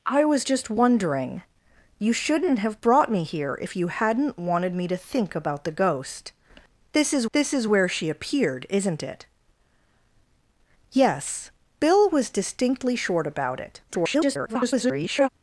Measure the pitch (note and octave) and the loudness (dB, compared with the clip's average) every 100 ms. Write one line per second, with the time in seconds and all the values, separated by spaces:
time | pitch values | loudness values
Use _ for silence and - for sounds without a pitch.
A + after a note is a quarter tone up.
0 | - C#4 D4+ C#4+ - C4 - G#3+ B3 A#3+ | 0 2 4 2 2 -2 0 2 4 4
1 | F3 C3+ B2+ - - _ _ _ _ _ | 2 -2 -4 -8 -14 _ _ _ _ _
2 | G#3 A#3 - D4+ F4+ B3 A3 G#3+ A#3 C4 | -2 0 0 0 2 0 0 0 4 4
3 | D4+ G#3 D#3 E3 C#3 - - F#3+ F3 - | 4 0 -2 -4 -4 -6 -6 -4 -4 0
4 | E3 A3+ D4 - F3 F3 F#3 F3+ F3 F3+ | 0 0 -2 -4 -2 0 0 -2 -4 -4
5 | - C#4 F#3+ E3 D3+ C#3+ E3 D#3 F#3+ C#3 | -4 -4 -2 -4 -4 -4 -6 0 0 0
6 | C3 - - _ _ - _ _ _ D4+ | -6 -14 -18 _ _ -20 _ _ _ 0
7 | D4 C#4+ A3+ D4 C#4+ C#4 A3 G#3 F3+ - | 2 0 0 0 0 0 2 4 2 0
8 | D#3+ D3+ - F#3+ F#3 B2+ - G3 F#3+ D#3 | -4 -6 -4 0 0 -2 -2 0 0 -4
9 | C#3+ - - _ _ _ _ _ _ _ | -6 -12 -20 _ _ _ _ _ _ _
10 | _ _ _ _ _ _ _ _ _ B3+ | _ _ _ _ _ _ _ _ _ 2
11 | B3 C#3+ - - - _ _ _ D4+ G4 | 2 2 -8 -10 -14 _ _ _ 4 6
12 | G4+ D#4 A#3 - - - B3 C4 B3+ B3 | 4 2 0 -4 -6 -2 0 0 -2 -2
13 | - F3 D3+ D3 B2+ B2+ - - _ F#3+ | -2 -2 -2 -4 -4 -6 -12 -18 _ -2
14 | E3 C#4+ C#4+ G3 B2+ A#3 B3 B3+ B3 C4+ | 0 2 0 -2 -6 -2 0 0 0 -2
15 | - - C4+ _ | -4 0 0 _